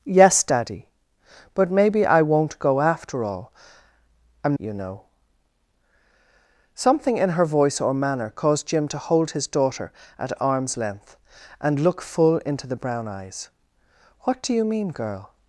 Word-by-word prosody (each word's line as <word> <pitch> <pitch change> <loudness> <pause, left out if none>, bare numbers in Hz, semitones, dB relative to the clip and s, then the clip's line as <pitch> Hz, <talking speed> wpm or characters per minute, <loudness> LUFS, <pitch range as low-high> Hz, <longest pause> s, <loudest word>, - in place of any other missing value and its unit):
"Yes, 190 0 +8
Daddy; 120 -2 -3 0.7
but 190 -2 +2
maybe 205 +2 +4
I 165 0 +6
won't 155 -1 +1
go 140 -1 +1
after 150 -5 -1
all. 100 -4 -8 0.9
I'm 145 0 +1
you 110 -3 -9
know." 95 -1 -10 1.7
Something 260 -2 +2
in 190 -3 +1
her 175 +1 +2
voice 145 -2 +2
or - - 0
manner 135 -5 -2
caused 150 +6 0
Jim 150 -1 -1
to 145 - -7
hold 160 +1 +1
his 145 -2 -3
daughter 135 -4 -2 0.2
at - - -6
arm's 130 -2 -1
length, 105 -3 -8 0.4
and 145 0 0
look 180 +4 +1
full 165 -2 +2
into 140 -3 -6
the 130 0 -6
brown 120 -2 -6
eyes; 95 -2 -11 0.7
"What 255 0 -2
do 255 - -2
you 225 -1 +1
mean, 220 -3 -2
girl?" 110 - -9
145 Hz, 150 wpm, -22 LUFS, 125-175 Hz, 1.7 s, Yes